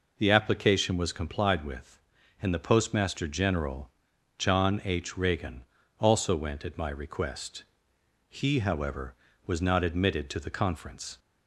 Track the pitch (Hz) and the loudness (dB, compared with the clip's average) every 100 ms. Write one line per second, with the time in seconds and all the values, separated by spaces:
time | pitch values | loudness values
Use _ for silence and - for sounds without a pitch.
0 | _ _ 101 104 - 104 110 98 - 90 | _ _ 6 6 6 2 4 4 2 0
1 | 87 - 80 - 101 90 73 65 - - | -2 -4 -6 0 2 0 -2 -10 -14 -20
2 | _ _ _ _ 101 85 - 113 - 110 | _ _ _ _ -4 -2 4 4 4 0
3 | 95 - 82 73 98 90 71 67 69 _ | 0 -2 -6 0 0 0 -2 -6 -12 _
4 | _ _ _ - - 95 95 101 101 87 | _ _ _ -4 2 2 2 0 -2 -4
5 | - - 90 82 65 64 - _ _ _ | -4 -2 0 0 -4 -14 -20 _ _ _
6 | 110 110 - 85 76 76 90 - 76 71 | 4 4 2 -2 -2 -6 -8 -6 -6 -6
7 | 80 - 78 - - - - _ _ _ | -8 -4 -4 -6 -14 -16 -20 _ _ _
8 | _ _ _ - 139 143 98 78 71 69 | _ _ _ -4 0 0 0 0 -4 -6
9 | 67 - _ _ - 85 90 92 85 87 | -12 -14 _ _ -6 0 2 2 2 2
10 | 98 82 71 - - - 98 82 - - | 2 0 -4 -8 -8 -2 -2 -2 -10 -14
11 | - - _ _ | -16 -16 _ _